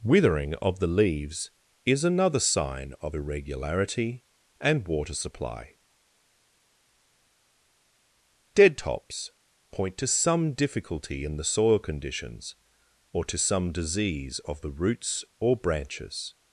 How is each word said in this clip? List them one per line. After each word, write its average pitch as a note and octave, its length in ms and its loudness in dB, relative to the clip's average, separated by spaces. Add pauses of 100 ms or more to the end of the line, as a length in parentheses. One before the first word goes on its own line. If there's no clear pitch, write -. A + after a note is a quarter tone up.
Withering G2 520 4
of F#2 240 0
the F#2+ 80 2
leaves E2 640 0 (340)
is C3+ 180 2
another F3 360 2
sign C2+ 600 -2
of D2+ 140 -6
irregularity D2 1120 -4 (360)
and C#3 260 0
water D2+ 260 -2
supply. A#1 640 -8 (2750)
Dead G3 220 10
tops - 540 -6 (400)
point G2 260 -2
to C3+ 100 -4
some E3 460 2
difficulty D#2+ 720 -4
in D2+ 120 -4
the D2+ 80 -6
soil A2 340 4
conditions C2+ 760 -8 (580)
or F2 120 0
to - 120 -6
some F#2 360 0
disease D#2+ 720 -2
of D2 160 -8
the D2+ 100 -6
roots F2+ 540 -2 (160)
or A#2+ 160 2
branches. - 760 -6 (180)